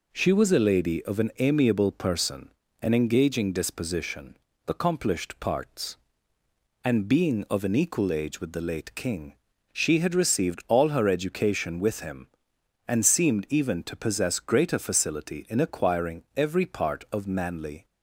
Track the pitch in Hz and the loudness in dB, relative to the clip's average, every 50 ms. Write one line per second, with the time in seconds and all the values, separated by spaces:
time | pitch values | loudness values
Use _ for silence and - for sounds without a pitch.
0 | _ _ _ - - 180 190 202 220 185 185 135 107 104 98 92 82 85 82 80 | _ _ _ 0 2 4 6 6 4 4 4 4 6 6 4 4 2 2 -2 -2
1 | - - 101 104 110 113 - - 131 135 151 151 135 117 101 98 101 98 - _ | -2 -4 -2 -2 -2 -2 0 0 0 2 4 4 4 4 4 4 2 2 0 _
2 | - 95 87 85 - - 71 67 65 - _ _ _ _ _ _ - 113 113 120 | -2 -2 0 0 -2 -4 -6 -10 -16 -20 _ _ _ _ _ _ 0 0 2 2
3 | 123 110 117 127 139 143 131 123 104 98 90 92 85 - - - 90 80 90 82 | 2 4 4 4 4 4 2 0 -2 0 0 -2 -4 -4 -6 -8 -6 -4 -4 -4
4 | 78 - - 73 69 64 - _ _ _ _ _ _ - - _ - 175 165 143 | -4 -6 -12 -12 -14 -18 -20 _ _ _ _ _ _ -8 -6 _ -2 -2 -2 -2
5 | - 110 87 80 - _ - _ - 98 80 67 - _ _ - - - - _ | -2 -2 -2 -2 -4 _ -14 _ -4 -4 -4 -4 -6 _ _ -12 -12 -12 -12 _
6 | _ _ _ _ _ _ _ _ _ _ _ _ _ _ _ _ _ 123 120 110 | _ _ _ _ _ _ _ _ _ _ _ _ _ _ _ _ _ 0 0 0
7 | 98 101 127 165 185 160 123 104 - _ - 98 98 98 98 135 175 - - - | 2 2 2 2 4 2 0 -2 -2 _ -2 -2 0 0 0 0 0 0 0 -2
8 | 101 92 80 78 78 76 - - 92 80 - 85 85 85 82 78 - - _ - | 0 0 0 -2 -4 -6 -8 -10 -10 -8 -6 -6 -4 -4 -6 -6 -8 -12 _ -8
9 | - 131 110 82 73 69 - _ _ _ _ _ _ _ _ - - - 165 160 | -6 -6 -6 -6 -8 -12 -16 _ _ _ _ _ _ _ _ -2 2 2 2 2
10 | 170 185 170 180 180 - - - 92 87 85 - - - 113 123 147 156 147 135 | 2 0 0 0 0 0 0 0 0 -2 -2 -6 -2 2 4 4 4 4 2 2
11 | 107 98 92 90 92 92 - - 113 104 98 - - 87 85 85 95 113 110 - | 2 2 2 0 -2 -8 -4 0 0 0 0 -2 -6 -6 -6 -2 -2 -2 -2 -2
12 | 85 80 69 65 64 _ _ _ _ _ _ _ _ _ _ _ _ - 120 117 | -10 -12 -12 -14 -18 _ _ _ _ _ _ _ _ _ _ _ _ -2 0 2
13 | 107 - - - 175 151 113 104 98 _ 139 151 143 127 92 85 - - - _ | 4 4 4 4 4 2 2 0 -2 _ -2 0 0 0 -2 -4 -4 -8 -12 _
14 | - 117 98 104 98 87 - - _ - 113 123 170 170 - 107 - - 95 - | -4 -4 -2 0 0 -2 -2 -4 _ 0 2 2 2 2 -2 -4 -4 -2 -2 0
15 | - - 78 76 - - 80 73 71 - 110 120 160 - - - 101 90 87 87 | 0 -2 -6 -8 -10 -10 -12 -12 -10 -4 -2 -2 -2 -2 -2 0 0 2 2 0
16 | 87 85 82 82 _ _ _ - 147 151 156 185 185 - - - 85 78 71 - | -2 -4 -6 -10 _ _ _ -2 -2 0 0 -2 -2 -2 -2 -2 -2 -2 -2 -4
17 | - _ - 107 98 98 95 95 90 87 87 80 76 76 73 76 _ _ _ _ | -8 _ -6 -6 -4 -2 -2 -2 -2 -4 -6 -6 -8 -10 -10 -12 _ _ _ _